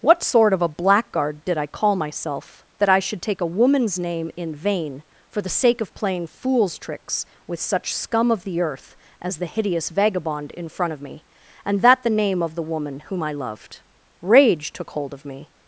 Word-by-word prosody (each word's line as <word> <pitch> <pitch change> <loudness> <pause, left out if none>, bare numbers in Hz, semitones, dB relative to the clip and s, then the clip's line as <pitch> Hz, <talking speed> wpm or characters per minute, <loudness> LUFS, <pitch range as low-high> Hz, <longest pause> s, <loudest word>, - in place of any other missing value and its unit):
What 335 +6 +6
sort 225 -4 +5
of 185 -2 +2
a 170 - +2
blackguard 160 -4 +1
did 175 -4 0
I 150 - -2
call 205 +7 +1
myself 150 -3 -6
that 205 -1 +3
I 190 - +8
should 190 0 -3
take 205 +1 -3
a 170 -3 -2
woman's 235 -1 +3
name 170 -2 -4
in 165 -3 -6
vain 155 -5 -3 0.3
for 210 - -4
the 185 - -3
sake 245 -1 +4
of 220 - -6
playing 185 -5 -3
fool's 240 -3 0
tricks - - -5 0.2
with - - -5
such - - -1
scum 230 +1 +1
of 210 -6 0
the 175 -3 -3
earth 150 -6 -4 0.3
as 180 +1 -5
the 180 - -3
hideous 185 -6 -2
vagabond 165 -7 -1
in 170 -2 -9
front 170 -1 -3
of 145 -2 -11
me, 145 +2 -13 0.4
and 200 -1 0
that 255 0 +7
the 235 - +2
name 200 -5 +1
of 160 -1 -5
the 170 - -4
woman 150 -3 -5
whom 180 -5 -3
I 150 - -3
loved? 125 -7 -9 0.4
Rage 210 - +6
took - - -10
hold 145 -2 -6
of 140 +1 -13
me. 140 +2 -12
175 Hz, 205 wpm, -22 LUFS, 155-210 Hz, 0.4 s, I